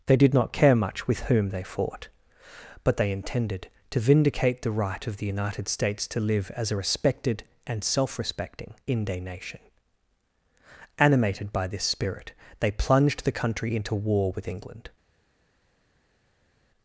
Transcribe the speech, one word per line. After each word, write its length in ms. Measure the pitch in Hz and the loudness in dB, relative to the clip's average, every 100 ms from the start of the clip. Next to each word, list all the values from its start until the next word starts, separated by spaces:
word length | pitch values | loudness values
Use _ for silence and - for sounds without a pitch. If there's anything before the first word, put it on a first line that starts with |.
| - | 4
They 80 | |
did 180 | 131 139 | 6 8
not 200 | 131 113 | 6 0
care 220 | - 147 | 4 6
much 320 | 117 98 - - | 6 2 -4 -4
with 140 | 117 | -4
whom 280 | - 120 98 | 2 2 2
they 140 | 92 | -4
fought, 440 | 92 - - - - _ _ _ - - - - | -8 -4 -4 -6 -18 _ _ _ -20 -20 -20 -2
but 140 | - - | -2 0
they 140 | 104 | 0
intended 580 | 98 - 123 110 95 - _ _ | -2 -4 -2 -2 -4 -10 _ _
to 80 | 123 | 0
vindicate 640 | 110 147 147 - 127 127 | 6 6 6 2 -2 0
the 80 | 120 | -4
right 340 | 107 98 95 | -2 -2 -4
of 120 | - 101 | -8 -6
the 100 | |
United 420 | 101 101 104 - 98 | -4 -2 -4 -4 -6
States 400 | - 110 101 - | -2 -2 -2 -4
to 120 | 120 | -2
live 320 | 107 107 92 | 0 0 -2
as 160 | - 110 | -6 -4
a 60 | |
respected 680 | 101 95 - 139 - 127 110 - _ | -2 -4 0 0 0 -4 -4 -8 _
and 180 | - 113 | -8 -6
self 360 | - - 135 - | -2 -2 -2 -4
respecting 560 | 110 - - - - - - | -6 -6 -10 -10 -16 -12 -4
inde 360 | 120 101 90 | -2 -2 -4
nation. 380 | 92 90 - - _ _ _ _ _ _ _ _ _ _ _ - - - | -8 -10 -14 -16 _ _ _ _ _ _ _ _ _ _ _ -20 -20 2
Animated 520 | 147 135 107 - 101 | 6 6 2 -2 -4
by 160 | 101 92 | -4 -4
this 180 | 98 | -4
spirit, 480 | - - 98 - - - - - | -6 -2 -4 -6 -14 -20 -20 -2
they 100 | 110 | -2
plunged 540 | 101 - 135 143 - | 0 4 4 4 2
the 80 | - | -4
country 420 | - 117 107 117 | -2 -4 -4 -4
into 200 | 113 104 | -4 -2
war 380 | 104 107 104 95 | -2 0 2 0
with 160 | 95 95 | -4 -8
England. 420 | 92 - 113 - _ _ _ _ _ _ _ _ _ _ _ _ _ _ _ _ _ _ _ | -10 -12 -16 -20 _ _ _ _ _ _ _ _ _ _ _ _ _ _ _ _ _ _ _